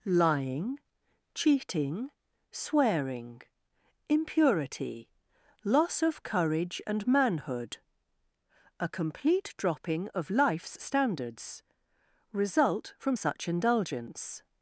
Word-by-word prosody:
Lying, 170 - +2 0.6
cheating, 240 - +1 0.4
swearing, 135 - 0 0.7
impurity, 275 - +1 0.5
loss 300 +13 +3
of 325 -1 +1
courage 175 -2 0
and 210 -1 -2
manhood, 160 - +1 1.0
a 170 - -2
complete 285 - 0
dropping 170 +1 -2
of 180 -3 -5
life's 195 - +1
standards, 175 - -2 0.7
result 295 - +1
from 270 -7 0
such 230 -6 -2
indulgence. 170 - -1
185 Hz, 80 wpm, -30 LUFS, -, 1.0 s, loss